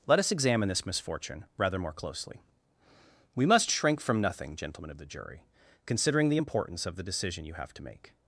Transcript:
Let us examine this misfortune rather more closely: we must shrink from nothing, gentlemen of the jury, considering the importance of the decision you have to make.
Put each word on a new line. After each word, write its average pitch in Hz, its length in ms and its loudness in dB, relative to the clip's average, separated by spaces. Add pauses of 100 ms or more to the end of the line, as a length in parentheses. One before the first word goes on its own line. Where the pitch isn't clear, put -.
Let 151 100 8
us 196 140 2
examine 123 360 4
this 92 180 0
misfortune 82 600 -6 (120)
rather 95 200 2
more 82 160 -4
closely: - 480 -10 (920)
we 127 100 4
must 220 240 6
shrink 151 320 2
from 113 180 2
nothing, 78 360 -2
gentlemen 78 340 -10
of 73 80 -12
the 73 80 -14
jury, 73 400 -14 (400)
considering 151 440 2
the 147 80 2
importance 113 500 -2
of 87 100 -6
the 90 80 -10
decision 87 400 -4
you 80 120 -12
have 78 180 -10
to - 100 -14
make. - 300 -16 (160)